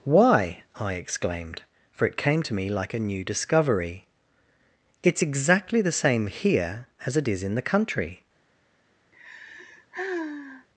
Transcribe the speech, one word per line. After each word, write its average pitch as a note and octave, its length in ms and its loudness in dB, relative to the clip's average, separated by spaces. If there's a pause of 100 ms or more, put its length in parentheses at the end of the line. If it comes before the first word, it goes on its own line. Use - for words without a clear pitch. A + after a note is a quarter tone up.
"Why!" D3 600 4 (140)
I G2 180 -4
exclaimed, E2+ 680 -6 (320)
for A#2+ 140 0
it - 100 -4
came D3+ 240 2
to - 120 -6
me F#2+ 160 -2
like G2 240 -2
a A2+ 80 -4
new G2 240 -4
discovery, G2+ 800 0 (960)
"it's E3+ 220 2
exactly E3+ 580 2
the F#3 100 0
same A#2+ 360 2
here G#2 580 0 (220)
as C3 100 0
it C#3+ 100 0
is F#2+ 140 0
in G2 140 -2
the A#2+ 100 -4
country! C3+ 580 -2 (2500)